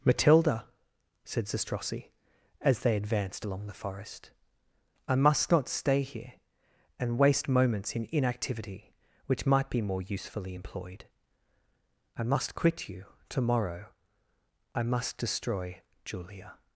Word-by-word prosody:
"Matilda," 150 -2 +6 0.6
said - - -3
Zastrozzi, - - -3 0.5
as 130 -4 +3
they 120 -3 +3
advanced 105 -1 -2
along 100 0 -6
the 105 - -10
forest, 100 0 -9 0.8
"I 130 - +2
must 150 +5 +5
not 160 -7 +5
stay 140 -1 +2
here, 125 -2 -11 0.6
and 120 -1 -2
waste 140 0 +5
moments 125 -6 +2
in 115 -1 -3
inactivity, 125 - -2 0.3
which 130 0 -1
might 135 0 +4
be 120 - 0
more 95 -3 -2
usefully 95 0 -6
employed: 90 0 -10 1.1
I 115 - -3
must 130 +3 0
quit 165 -7 +1
you 95 +1 -11 0.2
to 130 - -1
morrow 115 -8 -1 0.8
I 120 - 0
must 120 0 -1
destroy 90 -2 -3 0.2
Julia." 90 +1 -10
115 Hz, 125 wpm, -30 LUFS, 100-130 Hz, 1.1 s, Matilda